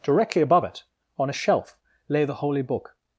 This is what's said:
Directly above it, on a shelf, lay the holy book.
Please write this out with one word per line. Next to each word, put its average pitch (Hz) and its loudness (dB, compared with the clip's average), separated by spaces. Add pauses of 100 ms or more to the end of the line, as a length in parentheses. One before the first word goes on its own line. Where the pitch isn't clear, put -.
Directly 165 2
above 156 4
it, - -12 (340)
on 139 -2
a 139 -8
shelf, - 0 (320)
lay 147 0
the 143 -4
holy 143 -2
book. 127 -6 (220)